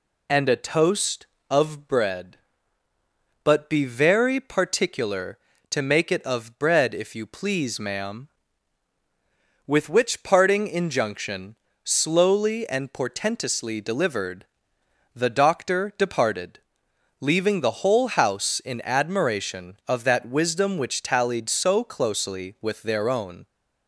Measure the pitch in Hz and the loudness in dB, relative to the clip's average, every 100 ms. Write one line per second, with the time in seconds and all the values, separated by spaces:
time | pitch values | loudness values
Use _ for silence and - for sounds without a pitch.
0 | _ _ - 143 131 120 - 165 165 202 | _ _ 0 2 4 0 0 2 2 2
1 | - - - _ _ 139 156 147 147 131 | -4 -6 -14 _ _ 2 2 -4 _ 0
2 | 101 92 92 _ _ _ _ _ _ _ | 0 -2 -10 _ _ _ _ _ _ _
3 | _ _ _ _ - 151 - 156 135 117 | _ _ _ _ 2 2 2 -2 -2 2
4 | 156 208 247 262 _ - 180 - 190 - | 4 6 2 -2 _ -2 -2 -2 -2 -2
5 | 110 95 92 101 _ _ _ 151 135 151 | -4 -4 -6 -12 _ _ _ -4 0 0
6 | 165 175 - 123 113 _ 151 170 123 98 | 0 -4 -2 -6 -8 _ 2 4 2 -2
7 | 110 113 107 - 196 190 127 107 104 98 | -10 -10 -12 -8 -4 -2 -4 -6 -6 -6
8 | 98 107 139 _ _ _ _ _ _ _ | -8 -12 -18 _ _ _ _ _ _ _
9 | _ _ _ _ _ _ - 147 151 185 | _ _ _ _ _ _ 0 0 4 2
10 | 254 - - 190 190 202 208 165 170 127 | 2 -6 4 4 6 2 -2 -4 -2 -2
11 | 107 98 - 95 95 113 _ _ - - | -2 -6 -8 -8 -10 -20 _ _ -4 -2
12 | 160 165 180 202 214 220 226 135 139 - | 2 4 6 4 0 -4 -4 -4 -6 -6
13 | 123 - 214 233 127 - 117 110 104 117 | -6 -2 -4 -2 -4 -4 -4 -6 -4 -2
14 | 180 123 92 92 _ _ _ _ _ _ | 0 -2 -6 -10 _ _ _ _ _ _
15 | _ 117 123 113 143 170 - 180 202 - | _ -2 -2 4 4 2 -4 -4 -4 -2
16 | 190 - 117 92 90 - _ _ _ _ | -2 2 0 0 -10 -16 _ _ _ _
17 | _ _ 135 180 185 196 123 - 190 220 | _ _ 0 2 2 2 0 0 2 4
18 | 254 - 113 98 - - - 120 - 131 | 2 2 2 2 -4 -4 -6 -8 -2 0
19 | 156 196 143 104 - 92 90 95 - 127 | 0 0 0 0 -4 -10 -14 -14 -4 0
20 | 123 123 113 139 170 165 196 185 120 - | 2 2 2 -2 0 0 -2 0 -4 -4
21 | - 127 123 120 113 - 185 202 240 - | 0 0 0 -2 -4 -2 2 0 -2 -2
22 | 120 101 - 95 92 - 110 104 107 107 | -2 -2 -6 -8 -10 -6 -6 -6 -4 -2
23 | 110 127 95 87 - _ _ _ | 0 -2 -6 -12 -20 _ _ _